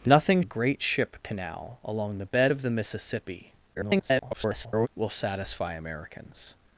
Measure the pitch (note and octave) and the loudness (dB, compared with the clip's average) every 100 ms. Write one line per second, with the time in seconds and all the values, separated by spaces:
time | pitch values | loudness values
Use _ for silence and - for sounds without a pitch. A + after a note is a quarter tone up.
0 | B2 D3 - F#3 - A2+ B2 C3+ - - | 8 6 8 4 2 0 0 0 0 0
1 | G2 - - G2+ F2 E2 D#2+ B2 - G#2+ | -2 -4 -8 -6 -6 -8 -12 -10 -6 -4
2 | G#2 G2+ G2 B2+ C3+ C#3 B2+ A2+ G#2 A2 | -4 -4 -2 2 4 2 0 0 0 -2
3 | - A#2 - F2+ - _ _ - G#2 C#3 | -2 -4 -6 -12 -14 _ _ -8 2 2
4 | - - - - G#2+ G2 A2+ A2 A#2 - | 4 0 0 -2 -2 -2 -2 0 0 0
5 | G#2 - G#2 G2 G2 - F2+ E2 D#2+ D#2 | -2 0 -2 -2 -6 -4 -6 -4 -8 -10
6 | - - - - - - _ | -10 -16 -16 -16 -16 -18 _